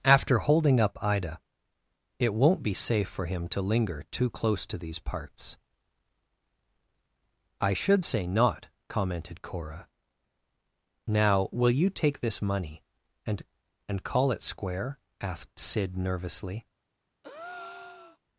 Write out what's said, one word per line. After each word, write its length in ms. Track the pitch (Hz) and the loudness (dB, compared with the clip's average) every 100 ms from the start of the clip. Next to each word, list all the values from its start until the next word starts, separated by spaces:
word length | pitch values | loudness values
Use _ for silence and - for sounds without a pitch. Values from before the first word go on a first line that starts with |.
"After 360 | 135 139 - 117 | 8 6 6 2
holding 400 | - 156 151 123 | 4 4 6 4
up 180 | 107 - | 4 2
Ida 360 | 104 104 85 80 _ _ _ _ _ _ _ _ | 0 0 -2 -8 _ _ _ _ _ _ _ _
it 160 | 120 | 0
won't 300 | 107 143 180 | 4 4 4
be 100 | 113 | 0
safe 340 | 92 - 110 101 | -2 0 0 0
for 180 | - | -4
him 220 | 85 90 87 | -2 -2 -2
to 120 | - | -2
linger 420 | 95 113 107 78 - | 0 2 0 -2 -6
too 180 | - 123 | -2 -2
close 360 | - 113 104 - | 0 0 0 -4
to 100 | 90 | -8
these 220 | 82 80 | -6 -6
parts." 580 | - 85 73 - - - _ _ _ _ _ _ _ _ _ _ _ _ _ _ _ _ _ _ _ _ | -4 -6 -8 -12 -12 -14 _ _ _ _ _ _ _ _ _ _ _ _ _ _ _ _ _ _ _ _
"I 140 | 101 | -2
should 320 | 98 - 196 | 0 2 2
say 220 | - 107 90 | 2 0 0
not," 420 | 101 117 - - _ _ | 2 2 0 -16 _ _
commented 540 | 107 95 87 - - | -2 0 -2 -6 -14
Cora. 460 | - 90 76 78 - _ _ _ _ _ _ _ _ _ _ _ - | -10 -8 -8 -12 -16 _ _ _ _ _ _ _ _ _ _ _ 0
"Now, 420 | 107 107 98 98 | 2 4 4 2
will 180 | 120 120 | 2 2
you 200 | 127 185 | 4 0
take 300 | - 151 139 | 2 -2 0
this 220 | 120 - | -4 -2
money, 420 | 101 98 82 78 _ _ _ _ - | 0 -2 -4 -12 _ _ _ _ -6
and 160 | 104 - _ _ _ - | -6 -8 _ _ _ -6
and 160 | 98 | -6
call 280 | - 127 139 | -2 0 0
it 100 | 113 | 0
square?" 580 | - - 95 90 120 143 _ _ | -4 -4 -6 -4 -6 -10 _ _
asked 400 | 98 90 - - | -6 -6 -8 -4
Sid 380 | - 110 95 92 | -2 0 -2 -2
nervously. 680 | 92 90 87 - 92 107 _ _ _ _ _ _ - 587 679 719 392 392 381 370 339 330 _ | -2 -2 -4 -6 -6 -10 _ _ _ _ _ _ -20 -14 -14 -14 -14 -16 -18 -20 -20 _ _